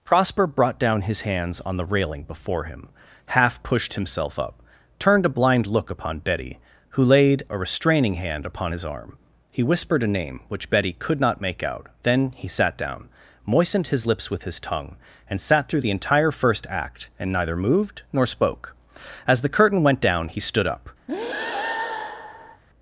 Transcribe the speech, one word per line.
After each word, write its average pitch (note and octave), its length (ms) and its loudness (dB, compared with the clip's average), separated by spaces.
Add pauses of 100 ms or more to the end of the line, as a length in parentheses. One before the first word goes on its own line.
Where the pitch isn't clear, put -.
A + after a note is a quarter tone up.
Prosper F#3 420 2
brought C3 320 2
down A2 260 2
his G#2 180 -2
hands F2 400 -2
on F#2 160 -4
the F2+ 80 -2
railing E2 380 0
before E2 420 -6
him, D#2 240 -14 (380)
half B2 360 2
pushed - 300 -2
himself E2+ 440 -4
up, - 240 -8 (380)
turned G3 260 4
a C3+ 100 0
blind B2 320 4
look G#2 220 0
upon D#2+ 300 -6
Betty, D2 400 -4 (320)
who C3+ 120 2
laid C#3 460 6
a G#2+ 80 -4
restraining A#2+ 580 2
hand D#2+ 300 -6
upon E2 280 -6
his F2 140 -6
arm. B1 320 -10 (340)
He B2 120 -2
whispered C#3 400 0
a G#2 140 0
name, C#2 320 -6
which - 200 -8
Betty G2 240 2
could D#3 280 -2
not A#2+ 200 2
make F#2 220 -4
out, C2 260 -6 (140)
then B2+ 320 2
he - 120 -10
sat F2+ 300 0
down, B1 320 -8 (360)
moistened E3+ 420 2
his A#2 200 0
lips A2 240 0
with F#2+ 120 -6
his F2 160 -4
tongue, E2 360 -6 (340)
and G2 100 -2
sat D3+ 300 2
through D3+ 120 0
the A#2 100 0
entire D3 400 2
first A#2+ 380 0
act - 400 -8 (100)
and F#2+ 120 -4
neither E2+ 260 -2
moved D#3 540 0
nor C3 140 2
spoke. - 500 -4 (520)
As C3 140 2
the C3 80 -2
curtain G3+ 340 4
went C#3 180 4
down E2+ 280 0
he G2 120 -6
stood G2+ 260 0
up. - 220 -6 (1900)